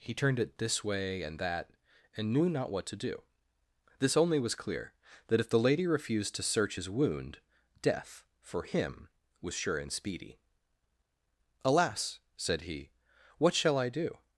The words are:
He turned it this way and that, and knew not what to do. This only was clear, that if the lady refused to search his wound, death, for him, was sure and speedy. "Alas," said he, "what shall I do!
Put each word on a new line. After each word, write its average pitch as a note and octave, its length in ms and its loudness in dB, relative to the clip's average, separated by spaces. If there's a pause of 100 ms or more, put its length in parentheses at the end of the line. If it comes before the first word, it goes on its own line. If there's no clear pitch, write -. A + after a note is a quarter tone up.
He A#2 120 -6
turned C3+ 240 2
it - 180 -2
this - 260 -2
way F#2+ 380 -2
and D#2 160 -6
that, F2 320 -4 (480)
and A2 160 -2
knew D#3+ 160 4
not C#3 220 -4
what F#2 160 -4
to - 80 -8
do. G#2 260 -6 (800)
This C3+ 180 4
only D#3+ 220 4
was A#2 160 -2
clear, C#2+ 400 -6 (320)
that A2 120 4
if A2+ 80 0
the A#2 120 4
lady C#3+ 260 6
refused A#2+ 500 0
to G2+ 80 -6
search - 340 2
his F#2+ 140 -6
wound, F#2 500 -2 (420)
death, - 440 -2 (160)
for - 220 -6
him, F2 460 -4 (320)
was F2+ 140 -6
sure F2 220 -2
and C#2+ 140 -6
speedy. - 480 -10 (1300)
"Alas," C#3 560 2 (160)
said D#2+ 240 -2
he, D#2+ 300 -10 (480)
"what E3+ 140 4
shall D3 240 2
I B2+ 120 0
do! D3+ 300 -6 (180)